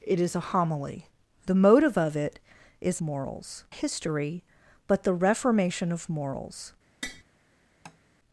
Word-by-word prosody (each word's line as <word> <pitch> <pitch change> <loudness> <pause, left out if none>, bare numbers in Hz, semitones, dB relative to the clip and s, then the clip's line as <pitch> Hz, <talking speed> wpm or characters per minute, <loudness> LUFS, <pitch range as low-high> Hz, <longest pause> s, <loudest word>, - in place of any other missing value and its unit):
It 190 - -1
is 175 0 0
a - - 0
homily. 170 -1 -3 0.4
The 185 - +1
motive 220 +7 +7
of 155 -3 +1
it 150 0 -4 0.4
is 180 0 -2
morals 145 -4 -8
history, 165 - -4 0.4
but 195 -1 +2
the 195 - +2
reformation 190 -2 +1
of 170 +1 -7
morals. 145 -4 -8
175 Hz, 115 wpm, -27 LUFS, 155-195 Hz, 0.4 s, motive